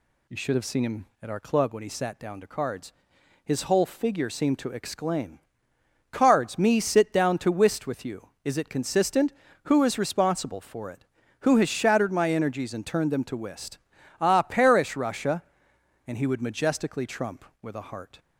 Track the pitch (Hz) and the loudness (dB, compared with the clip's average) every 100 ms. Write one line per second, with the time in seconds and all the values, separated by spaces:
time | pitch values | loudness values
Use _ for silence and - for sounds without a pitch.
0 | _ _ _ 117 - 127 - 135 120 107 | _ _ _ -8 -2 -2 0 -2 -2 -4
1 | - _ 113 104 - 151 131 107 107 - | -10 _ -10 -10 0 2 2 -2 -10 -8
2 | 120 104 113 101 92 - 139 95 - _ | -8 -8 -12 -12 -10 -6 -4 -6 -12 _
3 | _ _ _ _ - 147 - 190 180 - | _ _ _ _ -4 -4 2 2 2 -2
4 | 233 190 120 - 147 135 127 120 - - | -4 -2 -6 -2 -2 -2 -6 -10 -12 -8
5 | 156 165 107 - _ _ _ _ _ _ | -4 -4 -6 -14 _ _ _ _ _ _
6 | _ - 262 185 120 - 208 233 - 214 | _ 2 4 4 0 0 2 2 4 2
7 | 208 185 185 180 - 175 214 - - 120 | 2 2 0 2 0 2 2 2 -10 -10
8 | 127 98 - _ 143 135 - 135 123 196 | -10 -12 -16 _ -4 -4 -4 -6 0 2
9 | - 269 285 _ _ _ - 294 262 220 | 2 2 0 _ _ _ 2 4 4 2
10 | 196 - 185 180 131 95 - 117 101 87 | -2 2 2 2 -6 -12 -12 -12 -12 -14
11 | _ _ _ _ 262 240 190 - 226 214 | _ _ _ _ 4 6 4 2 4 4
12 | 202 185 165 160 151 131 123 113 104 170 | 2 0 2 2 0 -2 -6 -6 -4 -2
13 | 156 139 127 120 107 85 - - _ _ | 0 -2 -2 -6 -8 -12 -16 -18 _ _
14 | - _ 165 185 - - 262 226 143 139 | -20 _ 2 2 2 4 6 6 2 -4
15 | 117 113 143 170 _ _ _ _ _ _ | -6 -2 -2 -2 _ _ _ _ _ _
16 | - 117 135 127 117 113 156 151 151 - | -12 -4 -2 -2 -4 -2 -2 -2 -6 -6
17 | 127 - 117 85 - _ 117 107 104 98 | -8 -6 -8 -8 -20 _ -14 -12 -12 -14
18 | 92 - _ | -14 -20 _